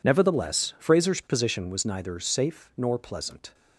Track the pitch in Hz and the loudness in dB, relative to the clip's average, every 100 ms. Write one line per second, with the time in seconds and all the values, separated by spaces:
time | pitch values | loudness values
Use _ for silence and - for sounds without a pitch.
0 | 127 135 190 156 80 - - - - 165 | 4 4 4 2 -2 -4 -4 -6 4 4
1 | 175 180 - 123 117 - 90 95 113 95 | 4 -4 -2 -2 0 -2 -6 -4 -4 -4
2 | 92 87 - - 143 - - - 123 120 | -6 -8 -4 -2 -2 -4 -16 -4 -2 -2
3 | - 90 - - - _ _ | -6 -10 -10 -12 -20 _ _